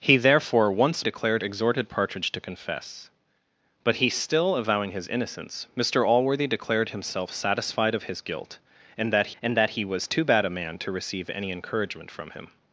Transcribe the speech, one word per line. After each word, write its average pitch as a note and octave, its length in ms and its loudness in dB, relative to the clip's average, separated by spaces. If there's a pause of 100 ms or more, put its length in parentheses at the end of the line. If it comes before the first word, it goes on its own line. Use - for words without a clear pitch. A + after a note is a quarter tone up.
He C3+ 160 6
therefore A#2+ 540 6
once B2+ 340 2
declared A2 420 0
exhorted A2 480 0
Partridge G2 420 -2
to F#2 80 -6
confess; - 680 -10 (760)
but A2+ 120 4
he B2+ 120 2
still E3+ 480 0
avowing G#2 360 2
his F#2+ 160 -6
innocence, - 580 -6 (100)
Mister B2 300 2
Allworthy C3+ 400 2
declared A2+ 420 0
himself F#2+ 420 -6
satisfied A2 640 0
of G#2+ 100 -4
his - 180 -8
guilt, - 360 -8 (380)
and A2 160 0
that G#2 280 2
and A#2 160 0
that A2 220 2
he G#2+ 60 -2
was F#2+ 240 -4
too E3 160 0
bad A2+ 200 4
a F2+ 60 0
man E2+ 280 -6
to - 120 -6
receive F#2 400 -6
any F#2+ 220 -4
encouragement F2+ 580 -6
from D#2 200 -12
him. - 200 -16 (220)